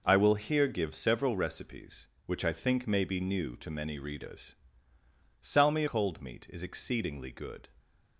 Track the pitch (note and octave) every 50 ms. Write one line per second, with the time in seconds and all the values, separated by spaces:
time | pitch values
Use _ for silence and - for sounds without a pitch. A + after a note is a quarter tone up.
0 | _ F#2 G2 G2 G2+ G#2 G#2+ G#2 - - D3+ D3 C#3+ C3 - F2+ E2 D2+ - -
1 | - A2 A2+ A2 C#3 C3 A2+ F#2 E2+ D#2+ - - - - - A1 G1+ - - -
2 | - _ _ _ _ - F2+ - - E2+ E2 - - B2+ B2+ B2 - A2+ G#2 G2
3 | F#2+ E2 F#2+ F#2 F#2 F#2 G2 F#2+ D#2+ C2 A#1+ A#1 - - D#2 D2+ D2+ D#2 D2+ C#2+
4 | C#2 D2 D2 C#2+ - - G1+ - - - - _ - - _ - _ _ _ _
5 | _ _ _ _ _ _ _ _ - - - D3+ C#3+ D3 D3+ D#3 D3+ - - A2
6 | G#2 G2 E2 - C#2+ B1+ A#1 - - - - - F2+ F2 - - - - B2+ A#2
7 | F#2+ E2 D2 C#2+ B1+ C2 B1+ - D#2 C2 G#1 G1+ - - _ - _ _ _ _
8 | _ _ _